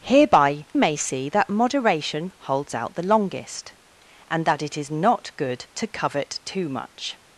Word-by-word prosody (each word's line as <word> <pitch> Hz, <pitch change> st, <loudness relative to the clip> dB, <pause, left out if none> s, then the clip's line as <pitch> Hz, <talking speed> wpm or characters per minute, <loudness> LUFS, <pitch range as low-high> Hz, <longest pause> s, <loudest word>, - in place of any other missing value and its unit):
Hereby 150 Hz, -, +6 dB
may 160 Hz, -, +3 dB
see 135 Hz, 0 st, -2 dB
that 205 Hz, +2 st, +3 dB
moderation 200 Hz, -, +1 dB
holds 135 Hz, +1 st, -3 dB
out -, -, -5 dB
the 170 Hz, 0 st, -5 dB
longest, 205 Hz, -3 st, 0 dB, 0.5 s
and 165 Hz, 0 st, -1 dB
that 160 Hz, -3 st, +2 dB
it 150 Hz, 0 st, -6 dB
is 150 Hz, -1 st, -7 dB
not 200 Hz, +11 st, +1 dB
good 125 Hz, -1 st, -4 dB
to 225 Hz, -, -3 dB
covet 145 Hz, -9 st, -4 dB
too 185 Hz, -5 st, -5 dB
much. 130 Hz, -, -8 dB
160 Hz, 155 wpm, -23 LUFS, 145-210 Hz, 0.5 s, Hereby